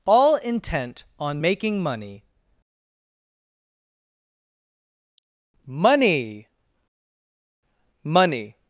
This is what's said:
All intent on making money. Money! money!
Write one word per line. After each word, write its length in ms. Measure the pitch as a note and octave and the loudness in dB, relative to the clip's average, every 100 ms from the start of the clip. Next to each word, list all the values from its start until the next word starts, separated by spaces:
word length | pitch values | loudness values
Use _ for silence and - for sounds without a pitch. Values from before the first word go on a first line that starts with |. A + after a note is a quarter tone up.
All 320 | - A3+ C#4+ D4 | 4 6 6 2
intent 680 | A#3+ A#3 - D#3 B2 - - _ | -2 -4 -4 -4 -6 -12 -20 _
on 240 | D3 D3 | -6 -2
making 420 | D#3+ G3+ G#3+ G3+ | -2 -2 -4 -4
money. 400 | E3 A#2 G2+ G2+ _ _ _ _ _ _ _ _ _ _ _ _ _ _ _ _ _ _ _ _ _ _ _ _ _ _ _ _ _ _ _ _ _ _ | -4 -6 -12 -18 _ _ _ _ _ _ _ _ _ _ _ _ _ _ _ _ _ _ _ _ _ _ _ _ _ _ _ _ _ _ _ _ _ _
Money! 840 | - C3+ G#3 C#4+ A#3+ D3+ A2+ G#2+ - _ _ _ _ _ _ _ _ _ _ _ _ _ _ _ | -14 0 2 4 2 0 -4 -12 -20 _ _ _ _ _ _ _ _ _ _ _ _ _ _ _
money! 520 | D3 E3+ F#3 B2+ G#2 _ | 0 2 2 0 -10 _